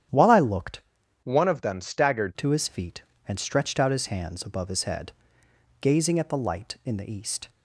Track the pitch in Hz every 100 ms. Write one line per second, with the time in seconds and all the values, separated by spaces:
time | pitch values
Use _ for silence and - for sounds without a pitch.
0 | _ 131 196 220 127 95 - - _ _
1 | _ _ - 135 185 147 107 95 - -
2 | 143 117 98 - 143 151 - - 87 -
3 | _ _ - 98 - 139 139 - 135 135
4 | - 98 82 85 101 95 90 92 - 82
5 | - _ _ _ _ _ _ _ 139 151
6 | 160 170 151 143 110 87 110 - 131 104
7 | 104 101 101 - - _